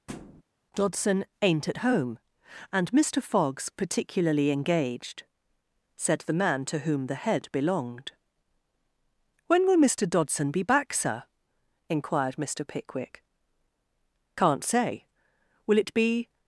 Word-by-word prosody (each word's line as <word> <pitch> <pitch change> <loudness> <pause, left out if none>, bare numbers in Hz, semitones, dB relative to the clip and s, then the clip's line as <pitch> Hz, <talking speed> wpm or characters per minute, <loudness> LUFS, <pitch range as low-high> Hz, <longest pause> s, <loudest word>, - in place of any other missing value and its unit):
Dodson 200 0 +1 0.2
ain't 165 -8 +2
at - - -4
home, 175 - 0 0.5
and 190 +2 0
Mister 295 0 +4
Fogg's 170 - -1
particularly 170 -7 0
engaged,' 140 -3 -2 0.7
said - - 0
the 160 +1 -2
man 170 -9 +1
to 160 - -3
whom 145 -3 -2
the 140 - -6
head 220 -2 -2
belonged. 140 -5 -3 1.4
'When 350 +2 +5
will 380 -1 +5
Mister 265 -8 +5
Dodson 160 -5 0
be 185 +6 -1
back, 280 +6 +2
sir?' - - -1 0.6
inquired 145 -4 -2
Mister 150 0 -4
Pickwick. - - -10 1.1
'Can't - - +3
say. 240 +1 0 0.6
'Will 210 0 +5
it 210 - -1
be 230 +1 +1
175 Hz, 115 wpm, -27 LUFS, 145-225 Hz, 1.4 s, When